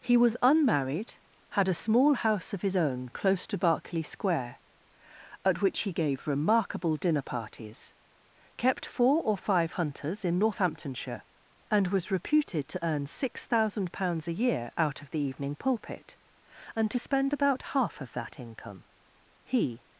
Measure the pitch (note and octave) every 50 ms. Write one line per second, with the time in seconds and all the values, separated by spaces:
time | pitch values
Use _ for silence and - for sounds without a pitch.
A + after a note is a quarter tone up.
0 | - - A#3+ A#3+ A#3+ A#3 A3+ - - B3+ D4+ D#4+ D4+ A#3+ E3 C#3+ C3+ C3 C#3 F3
1 | A#3 - - - _ _ _ _ _ _ - G#3 F#3 F#3 F3 - - A3 G#3+ B3
2 | C4+ D4+ C#4 - - A3 G#3+ F#3 - - - F3+ - G3 F3+ F#3 E3 C#3+ B2+ B2
3 | B2+ B2 - - - G3 G3 F3+ - - - E3+ - E3+ D#3 D3+ - - - E3
4 | D#3 - - _ - F#3+ E3+ C#3 B2 A#2+ A#2+ - _ _ _ _ _ _ _ _
5 | - - - - - - - - _ F#3+ E3+ F3 G3+ G3 - - - G3+ E3+ -
6 | D#3+ D3 C#3 C3 - D3+ C#3 C#3+ D3+ F3+ A3 A#3 G3 - - F3 - E3 D#3 D3
7 | - F3+ D#3+ D3 - - C3+ A#2+ A2 G2+ - - A2+ G#2+ A2+ - - - _ _
8 | _ _ _ _ _ _ _ _ - - _ - - B3 B3+ - - - - -
9 | A#3+ B3+ C#4+ E4 - A3+ G#3 F3+ - - G3 F3 E3 D#3+ - - E3 D3 C#3+ -
10 | - D3 G3 - - F3 F3 F3+ G#3 A3 G3+ - G3+ E3+ D3+ - - C#3 B2+ -
11 | - B2+ B2 - - _ _ _ _ _ _ _ _ _ A3 G3+ G3 F3 G3+ F#3+
12 | F3 - G3 F3+ - - D4+ D4+ C#4+ - - D#3+ C#3 - - F#3 - E3 D#3 D3
13 | C#3+ C#3 - - - - _ - - - A#3+ A3+ A3 G#3+ - A3 F#3+ F3+ - -
14 | G3 F3+ E3+ D#3+ D#3 E3+ E3+ F3+ A#3+ B3+ F3 B2 A#2 A#2 - - D#3+ D3 C3+ -
15 | D3 - - D#3 C#3+ C3+ C3 - C#3 C#3 C#3+ _ - C4 B3+ G#3+ - - - -
16 | - - - _ _ _ _ _ _ - - - - - - A3+ A3 G#3 - A#3+
17 | - - C#4 C4+ C#4 C#4 D4 - C#4+ C#4+ C4 C4+ - - - C#4 A#3+ D#3 - -
18 | C3+ - - - A#2 - - - B2 A#2 A2+ - - A2 G2+ F#2 - _ _ _
19 | _ _ _ _ _ _ _ _ _ - - B3 F3+ B2+ A#2 - _ _ _